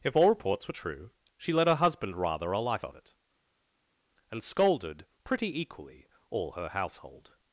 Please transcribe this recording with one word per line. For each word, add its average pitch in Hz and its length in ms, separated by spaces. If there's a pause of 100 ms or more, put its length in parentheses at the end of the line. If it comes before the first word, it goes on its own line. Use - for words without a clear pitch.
If 143 120
all 170 140
reports 123 380
were - 60
true, 80 400 (240)
she - 160
led 165 160
her 165 80
husband 139 400
rather 85 360
a 101 80
life 117 260
of - 120
it, - 200 (1160)
and 113 100
scolded 110 640 (200)
pretty 202 340
equally 73 480 (220)
all 90 220
her 87 180
household. 82 680 (160)